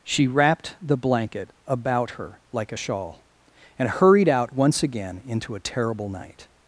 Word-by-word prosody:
She 145 -2 +2
wrapped 145 +5 +2
the 145 -4 0
blanket 125 -4 -2 0.2
about 120 -2 -1
her - - -13
like - - -5
a - - -8
shawl, 90 -5 -7 0.5
and 130 - 0
hurried 190 0 +7
out 125 -4 +2
once 140 +4 +3
again 100 - -4
into 115 -2 -6
a 100 - -10
terrible 115 -2 -4
night. 95 -2 -14
125 Hz, 160 wpm, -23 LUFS, 110-145 Hz, 0.5 s, hurried